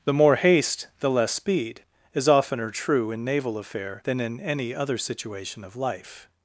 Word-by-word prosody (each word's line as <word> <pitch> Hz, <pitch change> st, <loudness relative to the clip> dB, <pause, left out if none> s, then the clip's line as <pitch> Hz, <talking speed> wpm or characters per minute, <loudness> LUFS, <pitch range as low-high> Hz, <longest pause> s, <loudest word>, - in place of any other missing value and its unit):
"The 145 Hz, -, +2 dB
more 145 Hz, -1 st, +7 dB
haste 175 Hz, -2 st, +4 dB
the 140 Hz, -, +1 dB
less 120 Hz, -4 st, +2 dB
speed," 175 Hz, -, -2 dB, 0.3 s
is 145 Hz, 0 st, +1 dB
oftener 135 Hz, -5 st, +4 dB
true 115 Hz, 0 st, 0 dB
in 115 Hz, +1 st, -7 dB
naval 130 Hz, -4 st, -2 dB
affair 95 Hz, -1 st, -9 dB
than 130 Hz, -2 st, -2 dB
in 115 Hz, 0 st, -5 dB
any 135 Hz, -5 st, -3 dB
other 140 Hz, -4 st, -3 dB
situation 105 Hz, -4 st, -7 dB
of 95 Hz, +4 st, -17 dB
life. 130 Hz, -2 st, -7 dB
125 Hz, 175 wpm, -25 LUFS, 115-140 Hz, 0.3 s, more